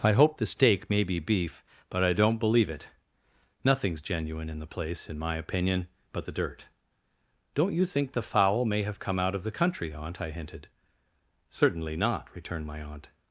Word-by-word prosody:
I 110 0 +6
hope 150 +7 +6
the - - 0
steak 115 -9 +4
may 105 0 +4
be 90 -2 -1
beef, 85 0 -1 0.2
but 95 0 +1
I 90 - +5
don't 110 +3 +4
believe 110 -3 +4
it. 75 -2 -9 0.8
Nothing's 100 -12 +2
genuine 80 -2 -4
in 80 -1 -7
the 75 - -9
place, 85 0 -5
in 75 -2 -7
my 80 0 -2
opinion, 90 +1 -1 0.2
but - - -5
the - - -7
dirt.' - - -5 0.9
'Don't 170 +8 +2
you 185 +2 +3
think 140 -5 -1
the 120 - 0
fowl 105 +3 +3
may 105 -2 +1
have 105 0 -5
come 95 -1 -2
out 95 +2 +1
of 95 - -4
the 110 - -3
country, 105 - -1
aunt?' 80 +4 -8
I 80 - -3
hinted. 80 -1 -10 0.8
'Certainly 80 -1 +1
not,' - - -1
returned 80 -3 -6
my 75 0 -8
aunt. 75 0 -12
90 Hz, 195 wpm, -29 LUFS, 80-110 Hz, 0.9 s, I